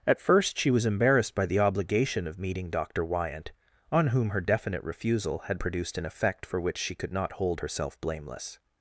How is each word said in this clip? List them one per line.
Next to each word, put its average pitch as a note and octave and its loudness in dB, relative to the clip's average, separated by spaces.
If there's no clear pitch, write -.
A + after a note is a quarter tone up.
At C3 2
first - 4
she C#3+ 2
was A#2+ 4
embarrassed A2+ 4
by G2 2
the F2+ 2
obligation G2+ 2
of D#2+ -8
meeting F#2 -4
Doctor D#2+ -2
Wyant, E2 -4
on D#3 4
whom A#2 2
her G2 -2
definite G2+ 0
refusal F#2+ -2
had F#2 -4
produced F2 -4
an E2 -4
effect - -2
for F2+ -2
which F2 -2
she - -6
could - -6
not F#2 -4
hold F2 -2
herself D2 -6
blameless. D2+ -8